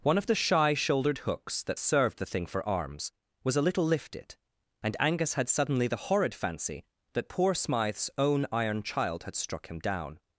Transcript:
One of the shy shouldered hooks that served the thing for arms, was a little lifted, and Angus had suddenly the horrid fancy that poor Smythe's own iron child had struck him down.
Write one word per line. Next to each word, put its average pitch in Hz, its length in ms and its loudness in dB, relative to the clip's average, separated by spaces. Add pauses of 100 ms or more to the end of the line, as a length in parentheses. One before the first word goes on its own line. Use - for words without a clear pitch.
One 156 140 4
of 196 80 0
the 151 80 2
shy 151 400 4
shouldered 139 460 2
hooks - 440 -4
that - 160 -4
served 131 420 2
the 95 60 -2
thing 90 200 -2
for - 220 -4
arms, 76 440 -4 (320)
was 131 140 2
a 143 40 4
little 180 220 2
lifted, - 540 -2 (440)
and 107 160 -2
Angus 160 360 2
had 131 160 0
suddenly 135 380 2
the 113 100 -2 (100)
horrid 190 260 2
fancy 80 520 -6 (280)
that 117 140 -2
poor 185 260 0
Smythe's 113 640 -2
own 143 320 2
iron 110 320 0
child 95 420 -4
had - 120 -10
struck - 320 -6
him 85 120 -8
down. 82 400 -4 (200)